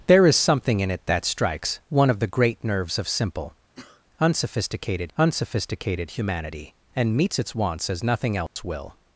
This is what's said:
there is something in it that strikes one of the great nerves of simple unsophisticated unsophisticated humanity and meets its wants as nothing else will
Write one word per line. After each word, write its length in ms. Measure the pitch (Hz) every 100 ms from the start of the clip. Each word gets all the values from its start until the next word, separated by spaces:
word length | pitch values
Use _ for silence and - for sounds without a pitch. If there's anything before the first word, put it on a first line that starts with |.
| -
there 180 | 185
is 100 | 180
something 440 | - - 139 - 104
in 100 | 95
it 160 | 90
that 200 | - 85
strikes 540 | - - 101 78 - - _
one 200 | 139 135
of 100 | 104
the 80 | 101
great 360 | - 120 113
nerves 340 | 113 98 87 -
of 100 | 95
simple 460 | - 104 - 73 _ _ - - _ _ _
unsophisticated 920 | 165 160 - 117 - - - 90 87 -
unsophisticated 920 | 160 - - 107 - - - 90 85
humanity 680 | - 104 85 78 76 73 _ _
and 220 | - 117 113
meets 240 | 190 -
its 160 | 120 113
wants 340 | 98 82 -
as 140 | 90
nothing 340 | 117 120 120 98
else 260 | 82 -
will 320 | 92 76 71 - _